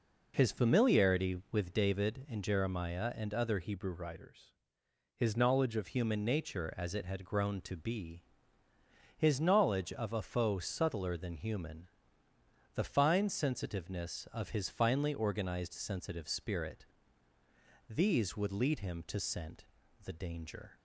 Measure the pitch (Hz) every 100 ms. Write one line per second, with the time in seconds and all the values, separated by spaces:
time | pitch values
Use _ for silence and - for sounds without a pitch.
0 | _ _ _ - 123 - 120 165 262 135
1 | 95 92 92 90 - 107 90 107 101 98
2 | 104 123 131 110 98 98 95 90 87 87
3 | 113 117 107 110 113 101 87 98 98 87
4 | 85 85 - - - _ _ _ _ _
5 | _ _ 117 110 123 135 127 110 98 127
6 | 113 107 104 147 - 98 80 - 87 101
7 | 90 95 92 104 101 101 - 87 117 117
8 | 82 82 _ _ _ _ _ _ _ _
9 | - - 156 131 165 208 147 95 90 80
10 | 104 110 - 123 113 98 - - 160 107
11 | 92 85 90 78 107 104 80 80 87 _
12 | _ _ _ _ _ _ _ - - -
13 | 143 180 208 - 139 127 - 101 85 92
14 | 85 - - 117 101 107 95 - 117 135
15 | 147 139 107 98 92 90 90 - - 92
16 | - 85 78 - - 92 80 - - _
17 | _ _ _ _ _ _ _ - - 110
18 | 208 151 101 - 101 98 135 151 98 85
19 | - 104 - - 80 - - _ _ _
20 | - 82 87 82 80 - 73 -